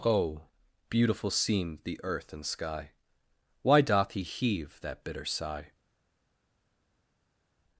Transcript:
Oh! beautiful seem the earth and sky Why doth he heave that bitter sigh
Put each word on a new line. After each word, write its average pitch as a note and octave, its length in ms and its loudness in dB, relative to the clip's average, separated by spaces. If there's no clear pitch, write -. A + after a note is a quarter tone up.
Oh! F2 380 2
beautiful A2+ 400 2
seem F2+ 540 0
the F2 220 -6
earth F2+ 280 -6
and D2+ 140 -10
sky D#2 440 -8
Why D3 180 8
doth G2+ 320 2
he F#2+ 100 -4
heave F2+ 580 -2
that - 240 -10
bitter D2+ 220 -8
sigh D2+ 440 -6